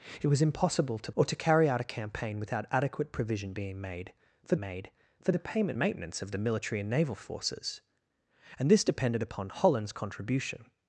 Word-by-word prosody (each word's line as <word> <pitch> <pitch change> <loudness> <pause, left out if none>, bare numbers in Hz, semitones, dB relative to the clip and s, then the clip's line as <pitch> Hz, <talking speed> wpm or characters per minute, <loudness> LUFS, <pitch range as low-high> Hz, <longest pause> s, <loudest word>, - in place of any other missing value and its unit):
It - - +2
was 145 0 +5
impossible 155 -5 +2
to - - -8
or 155 - +5
to 160 - -2
carry 160 0 +6
out 120 -3 +1
a - - -7
campaign 105 -1 -6
without 105 0 -3
adequate 140 +3 0
provision 105 -5 -3
being 95 -1 -7
made 90 -1 -9 0.3
for - - +2
made 95 +1 -9 0.3
for 185 - +2
the 175 - +1
payment 215 +2 -1
maintenance 85 +2 -1
of 95 +1 -8
the 95 - -3
military 110 0 -1
and 100 +1 -5
naval 130 -4 +2
forces, - - -5 0.8
and 135 - +1
this 215 0 +9
depended 115 - +1
upon 100 -3 -6
Holland's 115 - +3
contribution. 115 +4 -4
115 Hz, 180 wpm, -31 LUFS, 100-145 Hz, 0.8 s, this